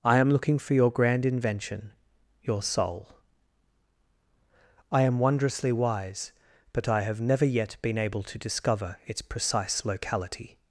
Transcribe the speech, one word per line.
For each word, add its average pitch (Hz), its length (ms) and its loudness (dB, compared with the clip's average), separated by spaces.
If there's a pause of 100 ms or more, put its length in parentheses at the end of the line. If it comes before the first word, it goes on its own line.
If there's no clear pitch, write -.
"I 120 140 6
am 131 140 6
looking 143 260 2
for - 160 -2
your 123 180 6
grand 123 360 2
invention, 107 640 -4 (500)
your 104 220 -4
soul. 90 500 -4 (1800)
I 135 120 4
am 123 160 2
wondrously 135 520 2
wise, 110 600 -2 (420)
but - 160 -2
I 107 140 2
have 110 180 -4
never 131 240 2
yet 117 380 -2
been 113 160 -2
able 104 240 -2
to - 160 -12
discover 104 680 -2
its - 160 -8
precise - 640 -4
locality." - 720 -6 (120)